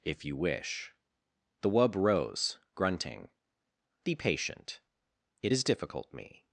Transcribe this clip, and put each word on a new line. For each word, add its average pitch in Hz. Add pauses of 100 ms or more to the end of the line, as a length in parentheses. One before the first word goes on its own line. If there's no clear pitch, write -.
"If 80
you 71
wish." - (680)
The 104
wub 113
rose, 95 (160)
grunting. 78 (760)
"Be 175
patient. - (600)
It 107
is 131
difficult -
me." -